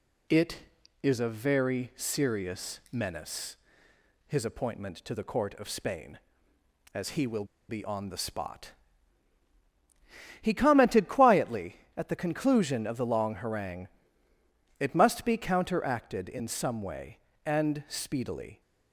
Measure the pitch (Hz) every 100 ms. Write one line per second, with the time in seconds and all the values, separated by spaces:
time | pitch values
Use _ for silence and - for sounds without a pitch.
0 | _ _ _ 160 170 - - _ _ _
1 | 139 120 117 110 139 139 131 127 123 -
2 | - - 139 107 90 90 - - _ 123
3 | 101 80 78 - - - _ _ _ _
4 | _ _ _ 147 107 - 123 104 98 85
5 | - 123 - 127 101 - 104 - - 87
6 | - - _ _ _ _ _ _ - 104
7 | 95 - 127 110 101 _ - 110 104 101
8 | 98 90 - - - - - - _ _
9 | _ _ _ _ _ _ _ _ _ _
10 | _ - - - 220 214 277 285 247 226
11 | 175 - 262 185 113 113 87 - _ -
12 | 160 165 180 156 269 254 147 127 107 120
13 | 120 113 110 98 113 107 98 90 98 _
14 | _ _ _ _ _ _ _ _ 143 165
15 | 226 - - 226 - 180 175 175 143 117
16 | - 104 90 - 113 - 147 113 95 69
17 | 67 - _ _ 156 151 151 147 - -
18 | - 143 117 71 57 - _ _ _